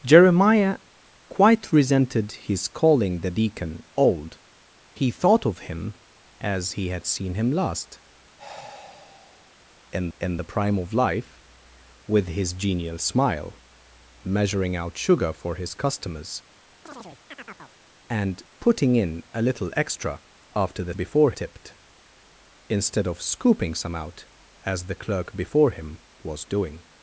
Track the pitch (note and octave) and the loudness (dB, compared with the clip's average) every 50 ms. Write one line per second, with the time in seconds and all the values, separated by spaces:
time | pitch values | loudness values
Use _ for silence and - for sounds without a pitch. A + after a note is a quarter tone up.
0 | - B2 C#3+ E3+ F#3 F#3 E3+ F3 G3 G#3 A3+ G#3+ G3 G3 G3 - - - _ _ | 6 10 10 10 10 10 8 6 6 6 4 4 2 2 -2 -4 -12 -20 _ _
1 | _ - _ _ _ _ - - F#3+ A3 A3+ A3 - - - D3+ C#3 B2+ C3+ C3+ | _ -20 _ _ _ _ 2 4 6 6 6 4 2 2 4 4 4 6 4 4
2 | C3+ B2+ - A#2 G#2 G#2+ - - - - G2+ F2+ - - - - - D#3+ D#3 B2+ | 4 2 0 -2 -2 -2 -10 -12 -4 -4 -2 -2 -2 -8 -2 2 4 6 6 6
3 | G#2+ F#2+ F2+ E2+ E2+ F#2 F2 G#2 A2 G#2+ - - F2+ D#2+ D#2 - - _ _ - | 4 0 -2 -2 -4 -2 0 0 0 0 -2 -6 -8 -8 -8 -10 -16 _ _ 2
4 | C#3 B2 F#2 D#2 D2+ D#2+ - - _ _ _ _ _ _ _ _ _ _ _ - | 4 4 4 0 -6 -12 -16 -18 _ _ _ _ _ _ _ _ _ _ _ -2
5 | C#3 B2 - - - F3+ A3 A3+ - A#2 F2+ - - - E2 E2 F2+ G#2+ - _ | -2 -2 -2 0 2 2 2 4 2 -2 -4 -4 -10 -10 -8 -8 -8 -10 -10 _
6 | _ _ _ _ _ _ _ _ - G#2 G2 F#2+ F2+ - - G#2+ F#2+ F2 F2+ F2 | _ _ _ _ _ _ _ _ -6 -4 -4 -4 -4 -6 -6 -4 -4 -4 -6 -6
7 | - - - - G2 F#2 F2 G2 A2+ B2 C#3+ F3+ F#3 G#2 E2+ - - - - - | -6 -8 -6 -6 -6 -4 -4 -2 -2 -2 -2 -2 -2 -4 -6 -8 -10 -14 -20 -20
8 | _ _ _ _ _ _ _ _ - - - - - - - - - - - - | _ _ _ _ _ _ _ _ -20 -18 -18 -16 -18 -18 -20 -20 -20 -20 -20 -20
9 | - - - - - - - _ _ _ _ _ _ _ _ _ _ _ - F#2+ | -20 -20 -20 -20 -20 -20 -20 _ _ _ _ _ _ _ _ _ _ _ -6 -4
10 | F2+ E2+ - _ - F#2 F2+ D#2+ E2 - - G#2+ G2+ G#2 G2+ G2 F2+ F2+ G#2+ A#2+ | -4 -4 -6 _ -4 -4 -4 -4 -6 -4 -4 -2 0 0 0 0 -2 -2 -2 0
11 | B2+ F#2+ E2+ G#2+ - - - - _ - - - _ - - - - - - _ | 0 0 0 -4 -6 -8 -20 -20 _ -20 -20 -20 _ -20 -20 -20 -20 -20 -20 _
12 | _ - G#2+ G#2 F#2 F2 D#2+ G2 F#2+ F2 F2+ F2+ F#2+ G2+ F#2 F2 E2+ E2 E2 E2 | _ 0 0 0 0 0 -4 -4 -4 -4 -4 -2 -2 0 0 -2 -4 -6 -8 -6
13 | - - - B2+ C#3 B2+ F2 D2 - G1+ - - _ _ _ _ _ _ - - | -8 -2 0 2 2 2 0 -4 -6 -12 -14 -18 _ _ _ _ _ _ -20 -20
14 | - - _ - - F#2+ G2 G2+ G#2 G2 G2+ G2 F#2 F2+ F2+ F2 E2+ E2+ - - | -20 -20 _ -12 -6 -2 0 0 0 0 0 -2 -2 -2 -2 -4 -6 -8 -8 -4
15 | - - F3+ B2 G2 D#2+ D#2+ - - F2 E2+ F#2 F2+ - - - - C#3 - - | 2 2 2 2 2 -4 -4 -6 -8 -8 -6 -6 -8 -10 -8 -4 -4 -4 -4 -4
16 | - F#2+ D#2+ D2+ - - - - _ _ _ _ _ _ _ _ _ D#4+ C#4 B3 | -8 -10 -10 -10 -12 -12 -14 -14 _ _ _ _ _ _ _ _ _ -20 -18 -18
17 | G#3+ F#3 - _ _ _ D4 - B3 - F#3+ - D#3 - _ _ _ _ _ _ | -18 -18 -20 _ _ _ -20 -20 -18 -18 -18 -20 -20 -20 _ _ _ _ _ _
18 | _ _ A#2+ G#2+ G2+ G2 F#2 - - _ _ _ - A#3+ A#3 - - B2+ B2 A#2+ | _ _ -2 -2 -2 -2 -4 -6 -12 _ _ _ 2 2 2 4 2 2 4 2
19 | G2+ E2 D#2+ E2+ - _ - G#2 A2+ B2+ B2+ - G2 E2+ - - D3+ - - - | 2 0 -4 -8 -12 _ -4 -2 -2 -2 -2 -2 -6 -4 -4 -4 -4 -4 -6 -8
20 | - D#2+ D2 - _ _ _ _ _ _ - G#2+ G2 F2+ - - F#2 F2 E2+ F#2+ | -6 -8 -8 -8 _ _ _ _ _ _ -4 -2 -2 -2 -4 -8 -8 -6 -6 -6
21 | F2+ - - D3+ D3+ C3 - - - - _ - _ - - _ _ _ _ _ | -8 -2 2 4 4 4 2 -4 -12 -12 _ -20 _ -20 -20 _ _ _ _ _
22 | _ _ _ _ _ _ _ _ _ _ _ _ _ _ A2 G2+ G2 - - A2 | _ _ _ _ _ _ _ _ _ _ _ _ _ _ -2 -2 -2 -2 -2 -2
23 | F#2 F2+ E2+ - - - - - - B3 A#3 - - E2 D#2+ - - F2+ E2+ E2 | -2 -2 -4 -6 -8 -10 -8 2 4 4 4 4 0 -6 -6 -6 -6 -6 -8 -8
24 | D#2 D#2+ - - - _ _ _ _ _ _ _ - G2 F#2+ F2 F2 F2 G2 - | -10 -12 -14 -18 -20 _ _ _ _ _ _ _ -6 -4 -4 -4 -6 -8 -10 -8
25 | - - G#2 F#2 F2+ - - F#2+ F2+ - - D3+ D3+ B2+ - - D#2 D#2 E2 - | -4 -4 -4 -4 -4 -6 -8 -8 -8 0 2 4 4 4 2 -4 -12 -14 -14 -16
26 | _ _ _ _ - E2+ D#2 D#2 - _ G2+ G2+ F#2+ D2+ D2+ E2 - _ _ _ | _ _ _ _ -10 -10 -10 -10 -8 _ -4 -4 -4 -4 -8 -16 -20 _ _ _